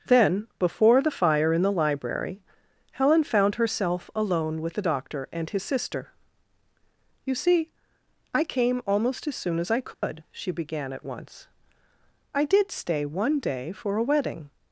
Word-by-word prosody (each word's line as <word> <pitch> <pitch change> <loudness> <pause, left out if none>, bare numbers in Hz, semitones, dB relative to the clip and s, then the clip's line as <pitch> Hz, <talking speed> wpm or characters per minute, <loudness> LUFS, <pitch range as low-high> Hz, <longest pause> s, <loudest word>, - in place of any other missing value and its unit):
Then, 220 -4 +5
before 220 +8 +5
the 310 +2 +1
fire 160 - +3
in 165 - +2
the 195 +2 +3
library, 155 +2 -2 0.5
Helen 305 +4 +5
found 205 -6 +2
herself 200 -6 -1
alone 165 -7 -1
with 165 +1 -5
the 210 - -2
doctor 145 -6 -2
and 165 -1 -5
his 195 -2 -2
sister. 260 +1 -3 1.1
"You 265 - 0
see, 335 +3 +2 0.6
I 310 - +4
came 250 -4 0
almost 220 +8 0
as 290 - -2
soon 170 -2 -2
as 170 +5 -2
I 235 +3 +2
could," 160 -9 -7
she 185 - -5
began 155 -5 -5
at - - -10
once. - - -11 0.9
"I 285 +1 +3
did 400 +5 +4
stay 150 -4 -2
one 210 - 0
day 135 - -4
for 200 +1 -4
a 225 - +2
wedding." 255 - -1
200 Hz, 160 wpm, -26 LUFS, 160-250 Hz, 1.1 s, Then